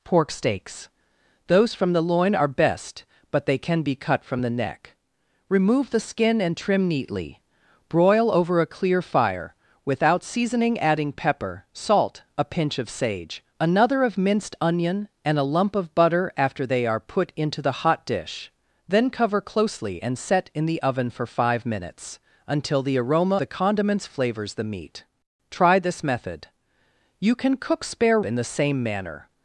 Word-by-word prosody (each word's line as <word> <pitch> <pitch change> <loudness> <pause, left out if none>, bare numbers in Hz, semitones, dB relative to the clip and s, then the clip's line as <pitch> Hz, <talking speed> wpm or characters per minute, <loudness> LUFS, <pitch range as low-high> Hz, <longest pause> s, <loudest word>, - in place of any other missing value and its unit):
PORK 170 -4 +2
STEAKS. 95 -3 -5 0.6
Those 210 +6 +5
from 185 -2 +1
the 170 - +3
loin 175 +4 +2
are 145 -7 +3
best, 135 -3 -1 0.2
but - - -1
they 135 -2 +1
can 165 -1 -1
be 140 -2 -2
cut 135 -1 -1
from 130 -2 -4
the 120 -1 -1
neck. 120 -2 -6 0.5
Remove 220 +7 +3
the 225 - +1
skin 225 +1 +1
and 170 -3 -1
trim 195 -2 +1
neatly. 100 - -5 0.5
Broil 205 +7 +5
over 175 -1 +3
a 165 - +2
clear 180 +2 0
fire, 95 - 0 0.3
without 155 +5 +2
seasoning, 235 -1 0
adding 155 -3 +1
pepper, 100 - -3
salt, - - +1 0.2
a 145 - +2
pinch 150 -4 -3
of 130 - -5
sage, 90 -7 -5 0.2
another 235 +11 +4
of 245 -6 +1
minced 200 +1 0
onion, 175 +5 0 0.2
and 150 0 +1
a 140 - +2
lump 180 +9 +1
of 175 -6 -3
butter 170 +2 +3
after 135 0 0
they 125 -2 0
are 110 -1 0
put 185 - -3
into 150 0 -3
the 140 -3 -2
hot 165 -1 +2
dish. - - -6 0.4
Then 220 +8 +3
cover 225 -4 +1
closely 115 - -3
and 125 +3 -4
set 185 - 0
in 155 +1 -2
the 165 0 -2
oven 130 -2 0
for 120 +1 -6
five 120 0 0
minutes, 100 -7 -8 0.3
until 145 -1 -1
the 135 -1 0
aroma 160 +10 +2
the - - -2
condiments 205 +1 0
flavors 110 -6 -4
the 115 - -5
meat. 95 -9 -10 0.5
Try 180 +1 +6
this 180 -3 -4
method. 100 - -4 0.7
You 215 +6 +3
can 265 +1 +1
cook 325 +4 -3
spare 230 -1 +3
in 120 - -3
the 120 - -1
same 140 -1 -1
manner. 95 -9 -6
165 Hz, 170 wpm, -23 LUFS, 125-195 Hz, 0.7 s, Try